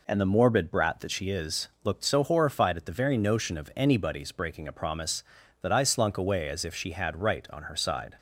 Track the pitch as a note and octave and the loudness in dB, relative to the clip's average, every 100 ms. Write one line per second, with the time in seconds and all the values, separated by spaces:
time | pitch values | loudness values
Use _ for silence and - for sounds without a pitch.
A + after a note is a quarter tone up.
0 | - G2+ F#2+ G#2 B2 A2 D#2+ F#2+ D#2+ - | 0 2 4 6 6 6 2 2 0 0
1 | D#2+ - F#2 G2 D#2 - - _ G#2 F#2+ | -8 -6 -4 -4 -4 -6 -8 _ -4 -2
2 | - C#3 C#3 E3 D3+ - G2 E2+ - F2 | 0 2 2 2 2 2 2 0 -6 -2
3 | C3+ B2+ G2+ A2+ - E2 D2 - C#3 A#2+ | 0 2 2 2 0 -6 -8 0 2 2
4 | D#2+ D2 C#2+ - E2 D#2+ D2+ - D#2+ D#2 | 0 -6 -10 -6 -6 -6 -12 -6 -6 -4
5 | D#2+ - - - - _ F#2 A#2 C3+ - | -4 -8 -10 -20 -20 _ 0 2 2 2
6 | G#2+ G2 F#2 F#2+ D2 E2+ F2 - F#2+ E2+ | 0 2 0 0 -2 -4 -6 -6 -8 -4
7 | E2+ D#2 G#2+ D2 - D2+ D2+ D#2 - C2+ | -6 -2 -2 -2 -6 -14 -10 -4 -4 -4
8 | A1+ - | -8 -16